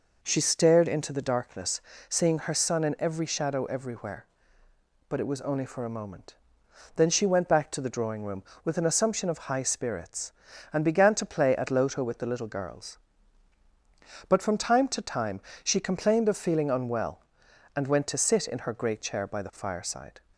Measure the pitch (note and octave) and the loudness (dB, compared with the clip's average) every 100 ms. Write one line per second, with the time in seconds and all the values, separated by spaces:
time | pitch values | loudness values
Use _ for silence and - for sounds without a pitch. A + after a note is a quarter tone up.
0 | _ _ - D#3+ - - E3 E3 E3 D3 | _ _ -2 0 0 4 8 8 6 0
1 | C#3+ C#3 C3+ B2 - - F2+ - - - | -2 -4 0 -2 -2 -8 -6 -6 -10 -20
2 | - - E3+ D#3+ - D3+ - E3 D#3 - | -6 0 2 2 -2 -2 0 2 0 0
3 | E3 D#3+ D#3+ - C#3+ C#3 B2 C3 B2+ A#2 | -2 -2 -4 -2 -2 -2 -2 -4 -6 -10
4 | G#2+ E2+ _ _ _ _ - _ _ _ | -10 -10 _ _ _ _ -20 _ _ _
5 | _ C#3 A2+ C#3 C#3 C#3 B2+ - A#2 A2+ | _ -4 -2 -4 -2 -4 -4 -6 -6 -6
6 | G#2 E2+ - _ _ _ _ - - - | -10 -12 -20 _ _ _ _ -20 -12 2
7 | E3 - G3+ F3+ F3 D#3+ C#3+ - B2+ A#2+ | 2 4 4 2 4 2 2 -6 -4 -2
8 | A2 G#2+ G#2 F#2+ - - - D#3+ E3 - | -4 -4 -6 -8 -10 -8 -4 0 0 2
9 | A3+ G#3 F#3 D#3+ - C3+ C3 - B2 F#2+ | 0 0 -4 -4 -4 -4 -2 -4 -4 -4
10 | D#2+ - - _ - - - D3+ D#3 D#3+ | -8 -12 -12 _ -20 -20 -4 0 2 6
11 | G3 G#3+ G3+ - C3+ - A#2 C3 C3+ - | 6 6 -4 2 2 4 2 2 2 0
12 | A#2+ A2+ A#2+ A#2+ A2 G2+ F2 A#1 - - | -4 -4 -6 -4 -6 -6 -8 -12 -18 -20
13 | _ _ _ _ _ _ _ _ _ _ | _ _ _ _ _ _ _ _ _ _
14 | - - - F#3 - G#3+ - A#3+ C4+ - | -20 -20 0 2 2 -2 4 4 4 -2
15 | - - G#2+ G2 - - - F#3+ - F3+ | -6 -4 -4 -6 -12 -8 -2 -2 0 0
16 | G#3+ A3 G#3+ G3 - D#3+ D3 B2+ B2 A#2 | 2 4 2 0 0 2 2 0 0 -2
17 | F2 - _ _ _ - - - C3+ C#3+ | -2 -6 _ _ _ -20 -8 -4 2 2
18 | C#3+ C3+ - G#3+ - B2 - G#2+ A#2 G#2+ | 2 -2 2 0 0 -6 -6 -2 -2 -2
19 | - A2 G2 G#2 F#2+ - G2+ F2+ - B1+ | -4 -4 -4 -6 -8 -8 -6 -6 -8 -10
20 | C#2 - _ | -14 -20 _